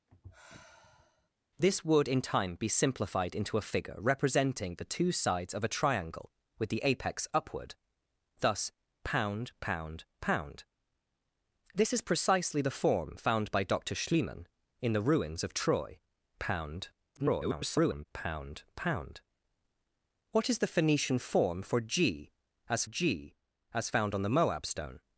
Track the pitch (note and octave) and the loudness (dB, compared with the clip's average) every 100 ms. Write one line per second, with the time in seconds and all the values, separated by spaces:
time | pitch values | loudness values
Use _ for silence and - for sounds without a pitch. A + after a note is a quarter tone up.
0 | _ F#2 - - - - - - - _ | _ -20 -20 -20 -20 -20 -20 -20 -20 _
1 | _ _ _ _ _ _ F3 G3 D#3 D#3+ | _ _ _ _ _ _ 2 2 4 4
2 | C#3+ C3 - B2 F#2+ E2+ A2 - C#3+ C3 | 6 2 2 0 0 -2 -2 2 2 2
3 | G#2 F#2+ F2+ - G2+ G#2+ - F#2+ - - | -2 0 0 -2 0 -2 0 -2 -2 -2
4 | G#2+ C3+ C#3 C#3+ C#3 B2+ F#2 F2 - - | 0 2 2 2 2 -2 -6 -8 -8 -2
5 | F3+ E3+ - F2+ F2+ G#2 A2 - D3 A2+ | 0 0 0 0 -2 -4 -2 0 2 2
6 | E2 - - _ _ _ A2 A2 C#3 B2+ | -2 -8 -14 _ _ _ -2 0 0 0
7 | F2 - - D#3 - C#2+ B1 - _ _ | -2 -4 -2 -2 -2 -10 -10 -16 _ _
8 | _ _ _ _ B2 G2+ - _ _ _ | _ _ _ _ 0 0 -6 _ _ _
9 | - C#3 G#2 G#2 B2 _ - F2 D#2 E2 | -2 0 0 -2 -6 _ -4 -4 -4 -10
10 | - _ - D3+ D2 - - _ _ _ | -14 _ -2 -2 -2 -12 -20 _ _ _
11 | _ _ _ _ _ _ _ F3+ A3 A#3 | _ _ _ _ _ _ _ 0 0 0
12 | - E3+ - F#3+ E3 D3+ C3+ - E3 G2+ | 0 0 4 2 2 0 -2 2 2 4
13 | C#2+ - B2+ A2 G#2 G2+ F#2+ G2 - G2 | 0 -4 0 0 2 0 2 0 -2 -6
14 | - E3 F#2 - E2 _ _ _ A#2+ G#2+ | 0 0 0 -6 -16 _ _ _ 0 2
15 | A2 D#3 D#2 E2+ F#2+ - - A2 A#1 - | 4 2 2 -4 -6 -2 0 0 -2 -14
16 | _ _ _ _ - F2+ D2+ E2 - _ | _ _ _ _ -4 -2 -4 -8 -10 _
17 | _ - C#3 F2 G3 - D3 - D#3+ D2 | _ -2 0 0 0 -4 -2 2 2 0
18 | D2 - F2 D#2 C#2 - - - F3+ B2 | -8 -6 -4 -4 -8 -12 -16 -6 -2 -2
19 | C2+ - _ _ _ _ _ _ _ _ | -6 -14 _ _ _ _ _ _ _ _
20 | _ _ _ A3 A3 A#3 G3+ - D#3 F3+ | _ _ _ 0 0 0 0 2 4 4
21 | - B2+ - F#3+ G2+ F2 - B2 A2 F3 | 4 0 2 2 2 0 0 -2 0 2
22 | D3 D2 D2 _ _ _ - A#2 A2 - | 2 0 -12 _ _ _ -4 -4 -2 0
23 | F3 E2+ C#2+ _ _ _ _ A#2 - A#2+ | 0 0 -6 _ _ _ _ -6 -2 0
24 | G#2 G2 G2+ C#3 D3 D#2 - - D2 B1 | 0 0 2 2 2 0 -6 -8 -8 -12
25 | _ | _